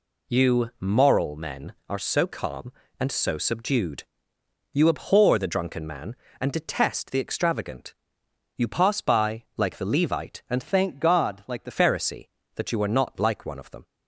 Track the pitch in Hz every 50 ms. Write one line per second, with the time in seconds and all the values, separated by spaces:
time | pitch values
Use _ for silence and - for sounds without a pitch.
0 | _ _ _ _ _ _ 120 127 131 127 123 123 117 113 _ _ 95 95 101 117
1 | 135 143 120 98 87 76 73 76 80 76 69 69 69 87 - _ _ - 101 101
2 | - - - 143 170 185 - - - 80 71 67 - 123 _ _ _ _ _ _
3 | 127 139 - - - - 80 78 - - 120 113 113 - 143 120 95 82 71 -
4 | - _ _ _ _ _ _ _ _ _ _ _ _ _ _ 139 151 165 156 -
5 | - - 190 208 214 180 123 101 95 87 - 95 85 87 - 87 78 78 76 67
6 | 71 92 120 _ _ - - - 127 139 131 156 - - - - 240 123 - -
7 | - - - 135 113 - - - 175 170 160 117 - - 65 64 - - _ _
8 | _ _ _ _ _ _ _ _ _ _ _ - 120 107 - - 180 202 202 -
9 | _ - 120 110 107 107 110 117 _ _ _ - 107 95 - - 98 98 117 165
10 | 180 120 85 73 - - - - _ _ 123 127 - - - 185 190 190 131 139
11 | 151 160 180 170 135 107 98 98 - - 123 117 _ 123 - - 180 156 104 85
12 | - - - 57 - _ _ _ _ _ _ - 110 - 120 104 104 101 110 131
13 | 131 - _ - 101 113 110 - - 78 71 67 65 - - 57 - _ _ _
14 | _